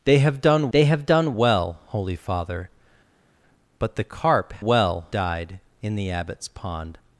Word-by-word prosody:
"They 140 0 +7
have 140 -1 +3
done 150 -3 +4
they 150 +3 +6
have 145 -1 +2
done 160 -5 +3
well, 100 -8 +2
holy 95 +1 -5
father, 90 +1 -6 1.1
but - - -5
the - - -2
carp - - 0
well 105 -8 +2
died 90 -2 -4 0.2
in 105 0 -4
the 100 -2 -4
Abbot's 85 -2 -7
pond." 80 -1 -11
100 Hz, 150 wpm, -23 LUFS, 85-140 Hz, 1.1 s, They